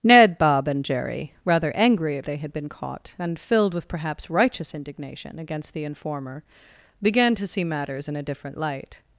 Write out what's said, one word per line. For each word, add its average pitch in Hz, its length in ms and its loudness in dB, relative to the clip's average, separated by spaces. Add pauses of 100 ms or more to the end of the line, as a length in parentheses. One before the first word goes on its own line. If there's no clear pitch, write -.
Ned, 226 360 8
Bob 143 280 4
and 139 160 -2
Jerry, 127 500 -4 (120)
rather 165 300 2
angry 175 420 2
at 135 80 -8
they 147 140 -6
had 147 160 -10
been 147 160 -8
caught, - 500 -10
and 170 220 -4
filled 208 340 2
with 175 140 -6
perhaps 156 420 -8
righteous 175 460 0
indignation 143 640 -12
against 156 340 -10
the 151 100 -6
informer, 147 600 -8 (580)
began 233 320 4
to 196 140 -2
see 185 160 -2
matters 143 440 -6
in 147 80 -6
a 147 60 -6
different 139 360 -8
light. 147 420 -8 (200)